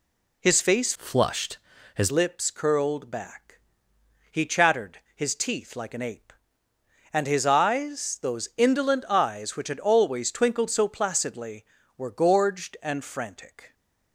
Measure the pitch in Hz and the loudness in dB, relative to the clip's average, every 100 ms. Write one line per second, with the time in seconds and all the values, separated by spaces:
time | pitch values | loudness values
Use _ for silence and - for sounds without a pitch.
0 | _ _ _ _ 185 170 - 214 247 - | _ _ _ _ 2 4 2 2 0 -8
1 | - 127 - - - - _ - - - | -2 2 2 0 -8 -12 _ -20 -12 -2
2 | 98 147 175 - - - 151 147 143 147 | 0 2 0 -2 -10 -2 0 2 0 -4
3 | 127 120 92 - _ _ _ _ _ _ | -8 -10 -10 -16 _ _ _ _ _ _
4 | _ _ _ 160 156 - 170 143 98 - | _ _ _ -6 -2 4 4 4 -6 -18
5 | _ _ 147 - - 180 - 123 113 117 | _ _ -6 -4 -4 -6 -8 -12 -10 -8
6 | 120 104 _ _ _ _ _ _ _ _ | -8 -8 _ _ _ _ _ _ _ _
7 | _ 156 139 143 135 143 185 254 294 285 | _ -4 0 0 4 4 4 0 -4 -8
8 | - - 135 117 - - 247 269 277 269 | -8 -6 -4 -4 -8 2 2 4 2 -2
9 | - 196 131 104 107 - 139 135 202 226 | 2 2 2 -2 -10 -8 -8 -4 4 4
10 | 180 123 117 - 240 233 226 - 208 - | 4 0 -4 0 0 0 -2 0 0 0
11 | 202 - - 120 117 107 _ _ _ - | -2 -2 -4 -6 -12 -12 _ _ _ -12
12 | 127 110 170 196 202 185 - - 151 143 | -12 2 4 6 2 -2 -14 -10 -8 -8
13 | - 139 113 87 - - - _ _ _ | -8 -8 -10 -12 -20 -20 -20 _ _ _
14 | _ | _